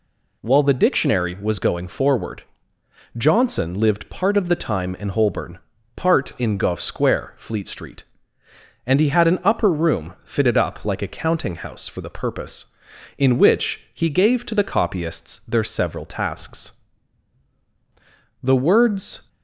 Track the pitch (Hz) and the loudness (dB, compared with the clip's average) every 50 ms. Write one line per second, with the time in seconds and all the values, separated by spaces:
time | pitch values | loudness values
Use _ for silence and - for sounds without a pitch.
0 | _ _ _ _ _ _ _ _ - 110 131 143 139 139 135 127 185 262 - - | _ _ _ _ _ _ _ _ 0 2 4 4 4 4 4 4 2 2 2 2
1 | - 147 107 92 90 87 90 98 98 107 110 - - 107 87 87 92 90 - - | 0 2 2 2 0 -2 -4 -4 -2 -2 -2 0 0 0 0 0 -4 -8 -4 0
2 | 131 143 139 110 90 78 - - - _ _ _ _ _ _ _ _ _ _ _ | 2 2 2 2 -2 -6 -10 -14 -18 _ _ _ _ _ _ _ _ _ _ _
3 | - _ _ 117 113 147 170 220 262 - - - 85 82 87 98 110 110 101 - | -20 _ _ 2 2 4 4 4 2 2 0 -2 -2 -2 0 2 2 2 2 0
4 | - _ - - 185 196 202 202 180 170 175 - - - 107 95 92 92 92 - | -6 _ -8 -2 -2 2 2 0 2 0 -2 -2 0 -2 -2 -2 -2 -4 -4 -4
5 | 101 101 90 110 110 104 - 90 76 - 85 - _ _ _ _ _ _ _ - | -6 -4 0 2 2 2 0 -4 -8 -8 -12 -18 _ _ _ _ _ _ _ -2
6 | - 180 180 139 - - - - 127 110 104 95 104 92 87 - - - - - | 2 2 2 2 2 -4 -6 -2 -2 -2 0 0 0 -2 0 -2 -4 -6 -2 0
7 | 139 139 113 73 - - - - - - 139 107 98 - - - 85 67 57 - | 2 2 2 0 -2 -10 -20 -20 -8 -4 -4 -4 -4 -6 -8 -8 -10 -14 -14 -18
8 | - _ _ _ _ _ _ _ _ _ - - - - _ _ _ 127 131 139 | -20 _ _ _ _ _ _ _ _ _ -20 -20 -20 -20 _ _ _ 0 2 2
9 | 156 143 135 175 170 165 180 - - 185 226 - 226 196 160 147 160 165 117 85 | 2 2 4 4 4 4 2 2 2 0 0 2 2 2 2 2 2 2 0 0
10 | 78 80 - _ _ - - - 135 123 107 120 95 80 - - - 104 98 - | -4 -10 -14 _ _ -6 -2 0 2 2 2 2 0 0 -4 -6 -4 -4 -2 -2
11 | 101 90 - - - 160 165 156 - 107 85 - - 76 67 - - - - 95 | -4 -8 -8 -6 -2 -2 -2 -2 -2 -6 -6 -6 -10 -12 -10 -10 -10 -8 -8 -8
12 | 87 90 - - - 120 - - 76 - - - - _ _ _ _ - - - | -10 -8 -8 -4 -6 -4 -4 -6 -8 -6 -8 -8 -10 _ _ _ _ -20 -20 -20
13 | - - _ - 143 131 123 131 185 175 92 82 - - - - - _ _ - | -20 -20 _ 0 2 2 4 6 6 4 4 4 -2 -6 -6 -8 -14 _ _ -2
14 | 165 160 143 170 190 226 254 233 - - 208 202 202 - - 107 90 87 - 90 | -2 0 2 2 2 2 2 0 -2 -2 -2 -2 -2 0 0 0 0 0 -2 -4
15 | 85 85 - - - - - - - - 110 113 104 - - - 95 82 78 80 | -4 -4 -6 -8 -8 -10 -12 -12 -6 -2 0 0 0 0 -2 -2 -2 -2 -4 -8
16 | 78 - - - 104 85 78 - - - - - - - _ _ _ _ _ _ | -10 -8 -6 -4 -4 -4 -4 -6 -10 -8 -6 -8 -8 -8 _ _ _ _ _ _
17 | _ _ _ _ _ _ _ _ _ _ _ _ _ _ _ _ _ _ _ _ | _ _ _ _ _ _ _ _ _ _ _ _ _ _ _ _ _ _ _ _
18 | _ _ _ _ _ _ _ _ 123 123 135 127 127 156 196 226 240 233 208 190 | _ _ _ _ _ _ _ _ 0 2 2 4 4 4 4 4 4 4 2 -2
19 | - - - - - _ _ _ | -4 -6 -8 -10 -14 _ _ _